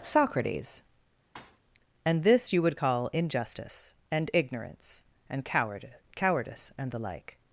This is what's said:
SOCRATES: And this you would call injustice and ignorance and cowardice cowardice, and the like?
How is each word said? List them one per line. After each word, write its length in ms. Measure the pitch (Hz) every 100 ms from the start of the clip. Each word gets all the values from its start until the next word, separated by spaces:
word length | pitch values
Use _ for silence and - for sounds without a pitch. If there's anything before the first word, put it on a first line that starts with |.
SOCRATES: 760 | - 302 277 - 110 80 - - _ _ _ _ _ - - _ _ - _ _ 160
And 180 | 165
this 300 | 175 247 -
you 80 | 175
would 160 | 165 143
call 320 | 139 123 123
injustice 840 | 160 170 127 113 - - - - _ _
and 180 | 156 160
ignorance 680 | 175 131 120 92 - - - _ _ _
and 120 | 135
cowardice 520 | 131 151 110 101 - - _ -
cowardice, 560 | 190 160 107 107 - -
and 140 | 131
the 60 | 117
like? 400 | 107 85 - - _